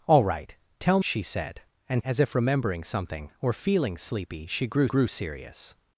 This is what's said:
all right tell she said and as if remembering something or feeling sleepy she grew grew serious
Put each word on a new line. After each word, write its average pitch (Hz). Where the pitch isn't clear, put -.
all 151
right 80
tell 190
she 113
said -
and 123
as 131
if 147
remembering 120
something 82
or 120
feeling 147
sleepy 87
she 120
grew 139
grew 131
serious 71